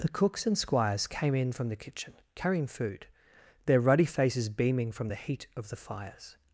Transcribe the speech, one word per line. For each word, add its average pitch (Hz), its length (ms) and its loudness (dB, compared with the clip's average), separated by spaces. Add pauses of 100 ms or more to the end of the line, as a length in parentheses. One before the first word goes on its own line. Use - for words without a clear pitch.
The 160 80 0
cooks - 380 0
and 214 100 2
squires 107 480 0
came 143 300 0
in 127 160 2
from 120 180 -4
the 110 60 -4
kitchen - 400 -14 (180)
carrying 180 320 -2
food, 110 400 -8 (640)
their 131 120 8
ruddy 135 260 6
faces 127 440 0
beaming 123 420 0
from 110 180 -6
the 104 140 -8
heat - 260 -6 (100)
of 104 100 -10
the 104 80 -10
fires. - 640 -14 (160)